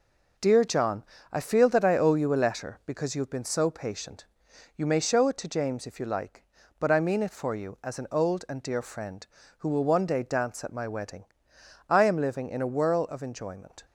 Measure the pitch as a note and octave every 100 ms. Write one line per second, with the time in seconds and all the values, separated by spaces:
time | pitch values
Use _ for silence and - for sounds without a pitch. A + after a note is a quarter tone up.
0 | _ _ _ _ F#3+ A3 A#3 D3 A#2 G#2
1 | - - - - - A3 B3 A#3 F#3+ F3
2 | D#3+ D#3 D3 C#3 A#2+ A2+ - - - C3
3 | C#3+ D3 C3 C3 A#2+ - D#3+ D#3+ B2 G2+
4 | - - - _ _ - - - D3+ D#3
5 | - A#3+ C4+ - F3 E3 C#3 B2+ A#2 -
6 | A#2 G2+ G2 - _ _ _ _ D#3 D#3
7 | E3 G#3 G#3 - C3 A2 G2 A2 B2+ B2+
8 | B2 D3+ E3+ F3+ - C3+ C3 B2 A#2+ -
9 | G#2 F#2+ - _ - _ D#3 D3 C#3+ E3+
10 | F#3 C#3 B2 C3 B2 - - A#2+ A2+ G#2+
11 | G2+ F#2+ - _ _ _ - - - F3+
12 | G#3+ E3+ C#3 C3 B2+ A#2+ B2+ C3 D#3 E3+
13 | - C#3 C3 A#2+ G2+ F#2 - - -